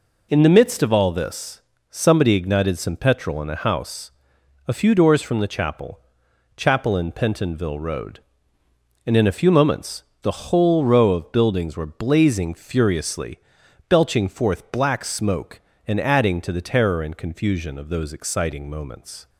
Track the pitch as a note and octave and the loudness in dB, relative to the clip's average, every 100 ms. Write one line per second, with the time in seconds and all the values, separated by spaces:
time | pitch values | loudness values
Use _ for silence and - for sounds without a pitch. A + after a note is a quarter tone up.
0 | _ _ _ D3 D#3 F#3 A#3+ - A#2+ A2 | _ _ _ 4 8 8 6 0 2 2
1 | F#2+ E2+ A1 - - - _ _ _ - | 2 0 -6 -8 -16 -18 _ _ _ 0
2 | - D#3+ B2+ G2+ F2+ G2 G2 F2 - E2 | 4 6 4 4 2 0 0 -2 -6 -2
3 | C3 B2 - D2+ D2+ D2+ A#2 E2 - - | -2 -2 -4 -6 -8 -6 -4 -4 -6 -16
4 | - _ _ _ _ _ - - G#3 G3 | -18 _ _ _ _ _ -10 0 2 4
5 | D#3+ D3+ - A2+ G2+ - D#2+ - C2+ - | 4 4 0 -4 -2 -4 -6 -6 -14 -16
6 | _ _ _ _ _ - D3 C3+ B2 F#2+ | _ _ _ _ _ -4 -2 0 0 -2
7 | E2+ - A#2 G#2 F#2 D#2+ E2 D2 D#2+ C#2+ | -4 -4 -4 -2 -6 -6 -6 -6 -6 -8
8 | G1+ - _ _ _ _ _ _ _ _ | -10 -18 _ _ _ _ _ _ _ _
9 | - A2+ G#2+ - F3 E3 D3 E2+ - - | 0 2 2 2 2 4 2 0 -8 -16
10 | _ _ G#2 - - F3 F3 E3 B2+ A#2+ | _ _ -6 -6 -2 2 4 2 4 4
11 | A2 F2 - A#2 A2+ F#2 E2 D#2+ D#2 - | 4 2 -2 0 2 0 -6 -8 -12 -8
12 | A2+ D#3 D#3 G#2 E2+ E2 - B2+ A2+ E2 | 0 4 4 2 -4 -6 -4 0 2 0
13 | - - B1 - _ _ _ _ _ E3+ | -4 -8 -10 -14 _ _ _ _ _ 2
14 | E3 B2 F#2+ - A2+ F2 _ A#2 C#3 B2 | 2 0 -2 -2 -2 -2 _ -2 -2 -2
15 | - - G#2 F2 - - _ _ - G#2 | -6 -4 -2 -4 -6 -20 _ _ -6 -4
16 | C3 C#3 G#2+ F2 - F2 - B2+ G#2+ E2+ | 0 2 2 -2 -4 -8 -2 0 0 0
17 | D#2 D#2+ E2+ D#2+ G#2+ F#2 E2 C#2 D2+ E2+ | -6 -8 -10 -4 -4 -2 -6 -12 -8 -6
18 | D#2 D2+ - G2+ E2 D2 C#2+ D2+ C#2+ A#1 | -6 -10 -8 -4 -4 -6 -10 -10 -10 -14
19 | - - _ | -18 -20 _